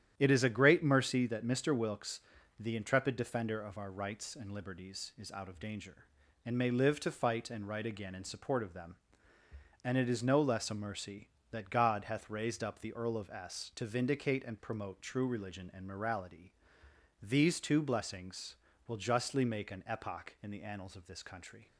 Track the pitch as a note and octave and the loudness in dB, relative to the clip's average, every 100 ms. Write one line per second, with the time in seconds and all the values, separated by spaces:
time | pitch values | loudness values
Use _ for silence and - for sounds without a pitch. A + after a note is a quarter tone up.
0 | _ _ C#3 C3+ B2+ A2+ C#3 E3+ D#3 C3+ | _ _ 6 8 6 8 8 8 6 4
1 | B2+ B2+ B2 A2+ A#2 B2+ - C3 A2 G2+ | 4 2 2 0 0 0 2 0 0 -4
2 | - - _ - _ - A2 A2+ G#2 C3+ | -8 -12 _ -20 _ -8 -4 -4 2 2
3 | C#3 A#2+ A#2+ A#2 A2+ A2 G#2 G#2 G2+ F#2+ | 4 -2 -4 -2 -2 -4 -6 -10 -10 -6
4 | G2 G#2+ - D3+ G2+ G2+ F#2+ F2+ F#2 G2 | -6 -6 -10 -10 -8 -8 -8 -10 -10 -10
5 | - - G2 G2 F#2+ F2+ G#2+ G#2+ F#2+ - | -12 -12 -10 -8 -10 -10 -8 -8 -10 -18
6 | _ _ _ _ A#2+ A#2+ B2 B2 C3+ D3 | _ _ _ _ -2 2 2 6 4 4
7 | E3+ - A#2+ A#2 - A#2 G2+ G#2+ A2 G#2 | -4 0 0 0 -4 -8 -6 -4 -4 -6
8 | G2 F#2 - - - C3 G2+ F2 E2+ F#2 | -8 -8 -10 -10 -2 0 0 -8 -12 -16
9 | _ _ _ _ _ - - _ B2 C3 | _ _ _ _ _ -20 -20 _ 0 2
10 | A#2+ A#2 B2 C#3+ C#3+ A2 - G#2 G#2 F#2+ | 4 2 4 6 6 2 -2 -4 -6 -8
11 | - G2+ - _ _ A2+ A2 B2 A#2 G#2 | -10 -10 -16 _ _ -10 0 4 6 4
12 | - A2 - G#2+ A2+ A2 G#2+ - A2 A#2 | -4 -6 -4 -2 -2 -2 -6 -6 -10 -4
13 | A#2 A2+ G2 G#2+ F2+ - - - A2+ A#2+ | -2 -2 -6 -10 -10 -10 -12 -8 -4 0
14 | B2+ C#3 C#3+ C3 - A2 - A2+ G2+ F#2 | 2 2 0 -2 -4 -12 -8 -6 -6 -10
15 | - C3 C3 A#2+ F#2+ F2+ F2+ F#2 F#2+ G2 | -6 -2 0 -2 -6 -10 -12 -12 -10 -4
16 | A2 A2 F2+ E2+ F#2 _ _ _ - _ | 0 -2 -4 -16 -20 _ _ _ -20 _
17 | _ _ G2+ C#3 D#3+ - - D3 C#3+ A2+ | _ _ 2 6 6 4 2 2 4 0
18 | - F#2+ F#2 - - - _ _ - A2+ | -2 -10 -10 -12 -14 -16 _ _ -8 -4
19 | G2 A#2+ - C#3 B2 G#2+ G2+ F#2+ A2 A2+ | 4 4 4 2 2 0 -4 -10 -6 -6
20 | G#2 F2 - - G#2 G2+ G#2+ G#2 F#2+ G2 | -4 -8 -12 -14 -10 -10 -8 -8 -10 -14
21 | F2 F2 - F#2 - G#2+ G#2+ | -14 -14 -14 -14 -16 -20 -20